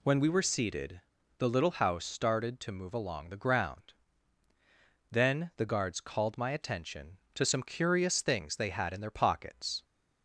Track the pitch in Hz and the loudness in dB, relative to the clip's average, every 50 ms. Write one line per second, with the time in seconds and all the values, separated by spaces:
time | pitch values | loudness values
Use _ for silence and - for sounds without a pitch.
0 | _ 139 139 139 143 156 170 190 185 - - - 120 98 85 73 69 73 90 90 | _ 4 4 6 4 4 4 4 2 2 0 0 0 0 -2 -4 -6 -6 -10 -14
1 | _ _ _ _ _ _ _ _ 131 123 117 131 147 175 - - 110 92 87 85 | _ _ _ _ _ _ _ _ 0 2 4 4 4 4 2 2 2 2 2 0
2 | - - - - 131 117 110 110 113 117 127 - - - 101 92 95 90 101 120 | -4 -8 -6 0 0 2 2 2 0 -4 -6 -6 -8 -8 -8 -8 -8 -6 -6 -6
3 | 104 92 80 76 78 85 98 104 - 127 127 120 95 78 - - _ - _ _ | -4 -4 -6 -8 -8 -10 -12 -4 2 2 4 4 2 0 -4 -12 _ -20 _ _
4 | _ _ _ _ _ _ _ _ _ _ _ _ _ _ _ _ _ _ _ _ | _ _ _ _ _ _ _ _ _ _ _ _ _ _ _ _ _ _ _ _
5 | _ _ 117 117 123 131 135 151 170 170 _ - 117 104 113 104 95 92 - - | _ _ 2 4 4 4 4 0 -4 -8 _ -4 -2 0 0 0 0 -2 -4 -8
6 | _ - - 110 107 110 - - 120 127 143 151 - - 120 90 85 - - 78 | _ -6 -2 -2 -2 -2 -2 -4 -4 -4 -4 -6 -4 -6 -6 -6 -6 -10 -12 -12
7 | 71 78 95 - _ _ _ - 135 - - 131 131 - - - 165 170 180 180 | -12 -14 -18 -20 _ _ _ 0 2 2 2 0 -2 -6 -2 0 2 2 4 2
8 | 180 180 - - - - 135 98 78 76 - - 110 101 87 - 95 85 92 98 | 2 2 0 0 2 0 0 0 -2 -6 -4 -4 -2 -2 0 -2 -2 -2 -2 -6
9 | 104 107 _ - 123 101 - - - - - _ - - - - _ _ _ _ | -8 -8 _ 4 4 4 4 2 -6 -16 -16 _ -8 -8 -8 -8 _ _ _ _
10 | _ _ _ _ | _ _ _ _